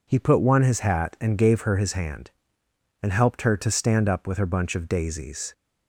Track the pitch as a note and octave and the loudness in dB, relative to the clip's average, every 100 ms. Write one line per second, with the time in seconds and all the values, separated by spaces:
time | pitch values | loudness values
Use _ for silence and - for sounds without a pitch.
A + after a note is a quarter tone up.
0 | _ C3 - B2+ A#2 C3+ C3 A2+ G#2+ E2+ | _ -2 2 4 4 4 2 0 0 0
1 | E2 - A2 G#2 A2+ A2+ A2+ G2 G2+ F#2+ | -2 -4 -4 2 4 4 0 0 -2 -4
2 | D#2+ B1 A#1 _ _ _ _ _ _ _ | -6 -8 -16 _ _ _ _ _ _ _
3 | G#2 F#2+ B2 - A#2+ G#2 A2+ - A#2+ A2 | -4 2 0 2 -2 0 -2 -2 0 2
4 | G#2 F2+ - F#2+ F#2 F#2 F2 F#2 E2+ F2+ | 2 0 -4 -4 -2 -2 -2 -6 -4 -4
5 | D#2+ D#2 C2 - - _ _ _ | -4 -8 -12 -12 -14 _ _ _